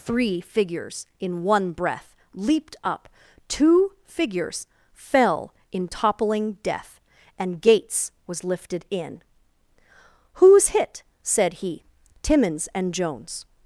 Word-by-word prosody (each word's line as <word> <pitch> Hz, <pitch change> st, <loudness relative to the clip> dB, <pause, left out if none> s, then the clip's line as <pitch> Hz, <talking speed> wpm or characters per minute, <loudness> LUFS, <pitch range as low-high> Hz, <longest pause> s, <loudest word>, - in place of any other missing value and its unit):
Three 235 Hz, -7 st, -1 dB
figures 185 Hz, -3 st, -4 dB
in 180 Hz, -2 st, -6 dB
one 195 Hz, -3 st, +2 dB
breath 175 Hz, +1 st, -4 dB, 0.3 s
Leaped 305 Hz, -, -2 dB
up. -, -, -5 dB, 0.4 s
Two 345 Hz, +6 st, +5 dB
figures 210 Hz, -, -4 dB, 0.3 s
fell 255 Hz, -6 st, +1 dB, 0.2 s
in 180 Hz, -2 st, -5 dB
toppling 215 Hz, +2 st, -1 dB
death; -, -, -6 dB, 0.4 s
And 185 Hz, -3 st, -5 dB
Gates 220 Hz, +4 st, +3 dB
was 175 Hz, -1 st, -8 dB
lifted 180 Hz, -1 st, -6 dB
in. 185 Hz, -4 st, -7 dB, 1.1 s
"Who's 390 Hz, +1 st, +9 dB
hit?" 425 Hz, -, -2 dB, 0.2 s
said -, -, +1 dB
he. -, -, -7 dB, 0.4 s
"Timmins 220 Hz, -, +2 dB
and 185 Hz, -2 st, -3 dB
Jones." 165 Hz, -8 st, -6 dB
195 Hz, 110 wpm, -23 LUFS, 180-240 Hz, 1.1 s, Who's